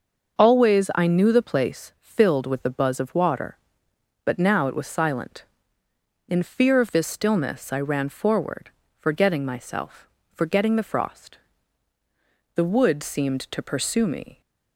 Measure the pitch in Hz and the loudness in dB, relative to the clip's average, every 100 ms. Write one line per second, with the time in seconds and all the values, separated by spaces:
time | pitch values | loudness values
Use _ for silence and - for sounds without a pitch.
0 | _ _ _ - 220 247 233 202 196 - | _ _ _ 4 6 6 4 4 2 0
1 | 170 175 208 233 - 139 120 147 - _ | 2 4 4 2 0 -2 -2 -6 -20 _
2 | _ - 208 139 131 131 131 131 135 127 | _ 2 4 4 -2 -4 -4 -2 -2 -2
3 | 131 175 175 131 - - _ _ _ _ | -4 0 0 -2 -8 -12 _ _ _ _
4 | _ _ - - 180 208 135 - - - | _ _ -6 0 2 2 0 -4 -6 -4
5 | 160 127 - - _ _ _ _ _ _ | -2 -2 -8 -16 _ _ _ _ _ _
6 | _ _ _ 180 180 - 262 262 233 165 | _ _ _ -4 -4 0 2 4 2 0
7 | 156 - 214 208 131 139 - 135 143 143 | -2 -2 0 0 -2 -8 -6 -6 -2 -2
8 | 139 - 208 214 - - - _ _ _ | -2 -2 0 0 -2 -10 -16 _ _ _
9 | 160 156 196 156 135 123 - 101 - - | -4 2 2 2 -4 -6 -8 -8 -8 -14
10 | _ _ _ - 165 202 220 220 208 127 | _ _ _ -6 0 0 2 -2 -2 -4
11 | - - - - _ _ _ _ _ _ | -4 -8 -20 -20 _ _ _ _ _ _
12 | _ _ _ _ _ - 170 220 240 147 | _ _ _ _ _ -2 0 2 2 0
13 | - - 139 131 - - - 139 - - | -6 -4 -2 -4 -6 -12 -6 -6 -2 -2
14 | 214 76 - - _ _ _ | -2 -4 -12 -20 _ _ _